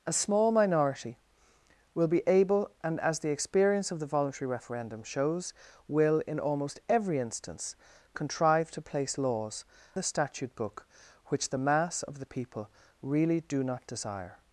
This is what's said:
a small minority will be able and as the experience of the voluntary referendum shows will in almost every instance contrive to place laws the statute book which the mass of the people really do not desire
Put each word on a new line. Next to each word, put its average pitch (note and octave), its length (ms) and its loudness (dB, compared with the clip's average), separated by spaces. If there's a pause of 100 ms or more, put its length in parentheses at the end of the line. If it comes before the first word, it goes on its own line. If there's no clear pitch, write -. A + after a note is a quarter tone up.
a E3 60 -2
small G#3+ 380 4
minority D#3 680 2 (720)
will E3 140 2
be E3 180 2
able F#3+ 460 4 (120)
and E3 160 -2
as D#3 200 0
the D#3 100 -2
experience G3 640 2
of E3+ 80 -4
the D3+ 60 -4
voluntary C#3+ 420 -2
referendum A#2 560 -6
shows D#3 500 -2 (340)
will D#3 380 4
in D3+ 140 -4
almost C#3+ 400 -2 (100)
every G3+ 300 2
instance - 560 -8 (380)
contrive D#3+ 580 2
to D#3+ 100 -10
place C#3+ 360 -4
laws A2+ 460 -2 (300)
the F#3+ 80 -4
statute - 540 -4
book - 300 -6 (400)
which - 240 -2
the C3+ 80 -2
mass D3 460 0
of C#3 160 -12
the C3+ 80 -10
people A2+ 440 -8 (320)
really D#3+ 380 2
do C#3 220 -2
not B2+ 220 -4
desire G2+ 540 -10 (140)